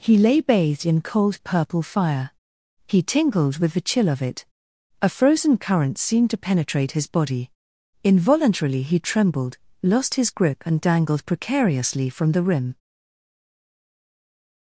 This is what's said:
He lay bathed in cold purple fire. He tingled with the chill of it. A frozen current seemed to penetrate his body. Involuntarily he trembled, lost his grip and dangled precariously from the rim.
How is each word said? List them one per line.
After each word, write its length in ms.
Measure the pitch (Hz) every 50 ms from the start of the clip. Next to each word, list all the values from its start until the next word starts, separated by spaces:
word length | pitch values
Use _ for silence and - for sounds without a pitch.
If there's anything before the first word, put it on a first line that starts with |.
| -
He 140 | - 226
lay 240 | 202 208 220 269 311
bathed 420 | - - 240 196 165 151 147 - -
in 200 | 170 160 165 -
cold 340 | - - 220 202 208 196 - _
purple 400 | - 180 175 151 _ - 170 156
fire. 480 | - - 208 185 160 143 131 131 135 _ _ _ _ _ _ _ _ _ _ _
He 160 | - - 190 170
tingled 560 | - - 285 330 294 220 180 147 139 135 156
with 160 | 175 160 -
the 100 | 180 -
chill 240 | - - 254 220 170
of 140 | 139 131 131
it. 220 | 123 - - - _ _ _ _ _ _ _ _ _ _ _
A 100 | - 185
frozen 500 | - - 254 277 311 311 - 311 262 202
current 400 | - - 196 170 143 135 - -
seemed 320 | - - 220 233 240 220
to 100 | - -
penetrate 520 | - 185 196 175 151 - - 143 135 131 -
his 120 | 156 143
body. 460 | - - 170 156 131 131 123 127 - _ _ _ _ _ _ _ _ _ _ -
Involuntarily 800 | 202 190 180 170 233 285 320 320 240 180 - 156 139 135 131
he 160 | 131 143 180
trembled, 600 | 165 - - - 214 208 190 151 135 127 127 - _ _ - - _ -
lost 320 | 180 202 254 269 - -
his 160 | 269 247 -
grip 320 | _ - 196 151 135 _ -
and 160 | 170 160 160
dangled 460 | - 180 170 165 160 151 151 147 -
precariously 800 | - 180 - - - 262 285 254 190 139 127 120 - - 135 135
from 240 | 131 - - 165 156
the 100 | 156 180
rim. 340 | 175 190 175 139 127 123 127 _ _ _ _ _ _ _ _ _ _ _ _ _ _ _ _ _ _ _ _ _ _ _ _ _ _ _ _ _ _ _ _ _ _ _ _ _ _